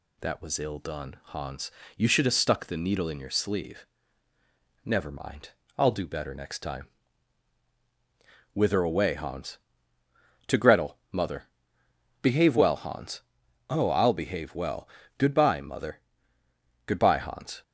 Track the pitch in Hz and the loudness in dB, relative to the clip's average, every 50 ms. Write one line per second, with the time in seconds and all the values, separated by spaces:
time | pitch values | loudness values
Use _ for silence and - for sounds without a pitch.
0 | _ _ _ _ - 82 78 - - 80 - - 76 78 76 76 _ 80 78 73 | _ _ _ _ -6 -6 -6 -6 -8 -8 -6 -6 -4 -6 -8 -8 _ -10 -8 -8
1 | 71 69 - - _ - - 78 71 67 69 67 - - - - - - - - | -10 -12 -14 -18 _ -12 -10 -8 -8 -8 -8 -10 -12 -14 -14 -20 -20 -20 -4 -2
2 | 107 113 - - 143 127 - - - - 113 - - - 87 80 82 92 101 95 | 0 2 2 2 2 2 0 2 2 2 0 0 0 -8 -6 -4 -2 -2 -2 -2
3 | 87 82 76 69 67 65 - - - 101 104 98 78 - - - - _ _ _ | -2 -4 -6 -8 -10 -6 -6 -6 -4 -4 -6 -6 -6 -8 -14 -18 -20 _ _ _
4 | _ _ _ _ _ _ _ _ _ _ _ _ _ _ _ _ _ 110 113 98 | _ _ _ _ _ _ _ _ _ _ _ _ _ _ _ _ _ -2 -2 -2
5 | 78 73 71 69 - - 73 76 - - _ _ _ _ _ - 143 127 107 104 | -2 -4 -10 -10 -12 -12 -14 -16 -18 -20 _ _ _ _ _ 2 2 2 2 0
6 | 90 73 - 78 76 69 67 67 69 - - - - 80 69 62 - _ _ _ | -6 -6 -6 -6 -6 -8 -8 -10 -10 -10 -12 -8 -8 -8 -8 -8 -12 _ _ _
7 | _ _ _ _ _ _ _ _ _ _ _ _ _ _ _ _ _ _ _ _ | _ _ _ _ _ _ _ _ _ _ _ _ _ _ _ _ _ _ _ _
8 | _ _ _ _ _ - - - _ _ _ 101 104 101 101 95 87 85 80 95 | _ _ _ _ _ -20 -20 -20 _ _ _ 2 2 4 4 2 2 2 2 2
9 | 104 87 71 71 78 69 65 67 65 - - _ _ _ _ _ _ _ _ _ | 2 2 0 -2 -6 -8 -8 -8 -12 -14 -16 _ _ _ _ _ _ _ _ _
10 | _ _ _ _ _ _ _ _ _ - - 110 110 123 110 90 78 71 - _ | _ _ _ _ _ _ _ _ _ 0 0 6 8 8 8 8 4 -4 -8 _
11 | _ _ - 87 85 - 69 67 - _ _ _ _ _ _ _ _ _ _ _ | _ _ -2 -2 -2 -2 -4 -10 -12 _ _ _ _ _ _ _ _ _ _ _
12 | _ _ _ _ - 135 120 147 170 165 123 - 104 82 73 - - - - - | _ _ _ _ 0 2 4 6 4 6 6 6 4 4 4 0 -4 -8 -8 -8
13 | - - - - _ _ _ _ _ _ _ _ _ - 131 160 127 90 69 80 | -10 -12 -14 -14 _ _ _ _ _ _ _ _ _ -4 -2 0 0 2 4 4
14 | 110 123 101 82 80 - 92 85 78 - - 82 87 76 - - - _ - - | 4 4 2 0 -4 -6 -6 -8 -8 -8 -6 -4 -4 -4 -4 -6 -10 _ -20 -20
15 | - _ _ _ 135 143 139 151 151 135 87 71 71 71 67 65 73 78 - _ | -20 _ _ _ 0 2 4 4 4 4 2 0 -6 -10 -10 -8 -8 -10 -10 _
16 | _ _ _ _ _ _ _ _ _ _ _ _ _ _ _ _ _ - 107 90 | _ _ _ _ _ _ _ _ _ _ _ _ _ _ _ _ _ -4 0 4
17 | 110 98 78 67 65 - - - - - - - _ _ | 4 4 4 4 -2 -8 -10 -10 -12 -14 -14 -16 _ _